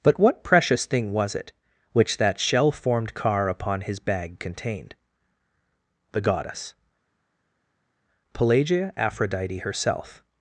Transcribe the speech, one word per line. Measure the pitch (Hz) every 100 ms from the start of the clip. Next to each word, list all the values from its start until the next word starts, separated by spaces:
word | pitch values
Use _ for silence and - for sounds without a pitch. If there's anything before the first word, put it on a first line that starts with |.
But | 147 151
what | 214 -
precious | - 175 - 123
thing | - 127 107
was | 104 101
it | - - _ _ _ _
which | 120 110 -
that | 104 -
shell | - 123 147
formed | - 127 117 110
car | - 113 101 95
upon | 92 - 98
his | 95 98
bag | - 92 85 90
contained? | 92 87 120 101 58 - _ _ _ _ _ _ _ _ _ _ _
The | 107
goddess! | 101 87 - - - _ _ _ _ _ _ _ _ _ _ _ _ _ _ _ _
Pelagia | - 117 120 151 180 190 -
Aphrodite | 110 - 104 95 95 92
herself? | 101 - - - - - _ _